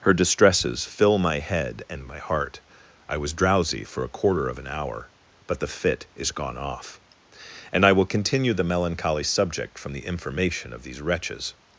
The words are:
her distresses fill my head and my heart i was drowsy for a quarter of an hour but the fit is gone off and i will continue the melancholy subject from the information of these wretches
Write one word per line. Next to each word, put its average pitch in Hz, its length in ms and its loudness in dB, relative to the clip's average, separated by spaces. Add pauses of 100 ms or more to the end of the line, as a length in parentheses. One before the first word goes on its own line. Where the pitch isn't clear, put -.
her 95 140 6
distresses 87 680 4
fill 104 360 4
my 82 180 2
head 73 500 -4
and 71 160 -10
my 71 140 -14
heart 73 440 -4 (460)
i 73 100 -4
was 73 160 -2
drowsy 90 500 2
for 64 200 -8
a 67 60 -4
quarter 85 400 2
of 62 100 -6
an 67 80 -12
hour 65 460 -8 (340)
but - 140 -4
the 73 80 -2
fit - 380 -2 (100)
is - 160 -4
gone 65 240 -6
off 67 460 -8 (680)
and 92 140 4
i 98 80 8
will 95 140 6
continue 120 480 0
the 92 100 2
melancholy 85 600 0
subject 80 540 -2
from 73 140 -10
the 62 140 -8
information 82 680 -4
of 60 120 -12
these 65 180 -12
wretches - 520 -4 (240)